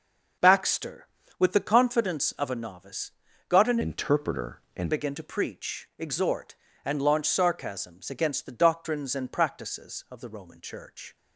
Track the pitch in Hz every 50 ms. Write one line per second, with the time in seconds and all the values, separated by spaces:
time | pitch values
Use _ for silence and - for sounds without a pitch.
0 | _ _ _ _ _ _ _ _ - 180 196 190 - - - - - 101 82 -
1 | - _ _ _ _ _ _ _ 180 180 - 202 - - 208 240 254 240 - 240
2 | 202 190 170 143 - - - - 143 123 127 117 113 107 92 90 _ 98 - -
3 | - - _ _ _ _ _ _ _ _ 175 185 214 240 240 233 - - - -
4 | - - 143 147 - - 73 64 60 60 - _ _ _ _ - 90 80 156 131
5 | 147 139 139 160 151 - - 208 185 123 92 _ - - - - - _ _ -
6 | 165 151 127 151 190 165 120 78 - - - _ _ _ _ _ _ 135 147 143
7 | 139 147 147 156 147 - - - 180 175 170 - 139 110 101 95 - 90 85 92
8 | - - 139 - 165 151 139 - - - 127 - 170 165 160 - - - 156 147
9 | 143 127 - 135 131 127 - - 165 147 - - 113 - - - 76 - - -
10 | - _ 127 120 127 113 101 104 - - - 82 - - - 101 80 - _ -
11 | - - _ _ _ _ _